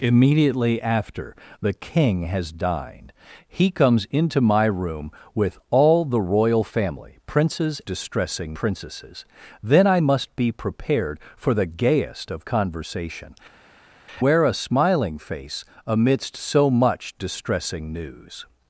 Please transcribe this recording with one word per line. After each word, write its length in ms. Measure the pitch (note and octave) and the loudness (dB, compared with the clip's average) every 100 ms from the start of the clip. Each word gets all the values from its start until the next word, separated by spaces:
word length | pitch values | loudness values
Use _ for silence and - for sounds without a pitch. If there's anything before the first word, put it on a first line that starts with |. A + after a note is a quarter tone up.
Immediately 800 | A#2+ A#2+ C3+ D3+ D3 B2 A#2 A2+ | 4 6 6 4 2 2 0 0
after 540 | A#2 A2+ - - - - - - | 0 -2 -2 -12 -14 -16 -20 -4
the 120 | G#2 | -4
king 500 | - - E3+ C3+ F2+ | -4 -4 0 2 0
has 280 | E2 F#2+ D#2+ | -2 -4 -6
dined, 640 | D#2+ F2+ D#2+ B1 - - _ - - _ | -4 -2 -2 -8 -16 -20 _ -20 -20 _
he 220 | - F#3+ | 0 0
comes 360 | - C3+ A#2 | 4 4 4
into 360 | - C#3+ E3 C#3+ | 2 -2 0 2
my 240 | A#2 G#2 | 4 4
room 460 | A2 F#2 F2 D#2 D2+ - - | 2 0 -4 -6 -10 -14 -8
with 240 | A2 G2 - _ | -2 -2 -4 _
all 360 | B2+ D3+ E3 | 4 6 4
the 140 | D#3 A#2+ | 2 -2
royal 440 | F2+ G#2 A2+ A#2 | 2 2 2 2
family, 560 | G#2 - D3 C#2 A1 - - | 0 -2 -2 -6 -16 -20 -2
princes 540 | D3+ D#3+ - D#3+ D3 | 0 0 0 -4 -4
distressing 760 | - F#2 - A#2 F2+ - E2 | -8 -8 -6 -4 -4 -4 -8
princesses; 720 | D#2 A2+ G2 - - - - - - - - | -4 -4 -4 -8 -16 -18 -20 -20 -20 -20 -14
then 240 | G#2 D#3 G3 | 2 4 6
I 140 | F#3 | 4
must 340 | D3 C#3 - | 2 0 -2
be 160 | - A#2+ | -2 -2
prepared 680 | - G2+ - - C#3 D#2+ D#2 - - | -2 -8 -8 -4 -2 -2 -8 -14 -6
for 180 | - | -2
the 120 | G#2+ F2+ | 0 0
gayest 640 | E2+ B2 D3+ D#2 - - | 0 2 2 -2 -10 -10
of 120 | F#2 | -10
conversation, 920 | - A#2 F#2+ D#2+ D#2 F#2 E2+ - - - - - _ - - - - - | -2 -2 0 -4 -8 -8 -8 -10 -18 -20 -20 -20 _ -20 -20 -20 -20 -2
wear 220 | C3 E3 | 2 4
a 100 | D3 | 2
smiling 640 | G2+ - B2+ F3 F3 G2 D#2 | 0 -2 0 2 2 -2 -6
face 460 | - D#2 C2+ - - - - | -10 -12 -10 -14 -14 -16 -4
amidst 480 | A2 A#2+ C3+ - - | 2 2 2 -2 -12
so 340 | - C#3+ C#3+ | 0 2 4
much 480 | A#2+ B2 F#2+ - _ | 4 2 0 -10 _
distressing 720 | F#2 - - F#2 - E2+ D#2 | -10 -8 -4 -4 -4 -8 -8
news. 540 | E2 D2+ B1+ - - - _ | -8 -10 -14 -18 -20 -20 _